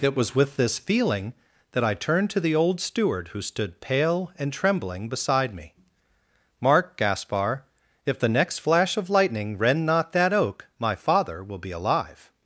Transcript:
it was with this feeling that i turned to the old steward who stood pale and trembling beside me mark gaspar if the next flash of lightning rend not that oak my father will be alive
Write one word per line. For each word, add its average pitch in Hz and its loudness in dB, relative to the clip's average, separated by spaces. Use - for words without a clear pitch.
it 139 0
was 123 0
with 139 2
this 120 0
feeling 127 0
that 123 0
i 110 2
turned 180 0
to - -2
the 160 0
old 170 2
steward 113 -2
who 101 -8
stood 95 -6
pale 165 -2
and 143 -4
trembling 113 -2
beside 131 -2
me 78 -14
mark 151 2
gaspar 104 -2
if 135 -2
the 117 2
next 131 0
flash 170 2
of 185 -6
lightning 113 0
rend 135 2
not 160 0
that 180 2
oak 143 -2
my 110 0
father 143 0
will 98 -10
be 92 -10
alive 104 -4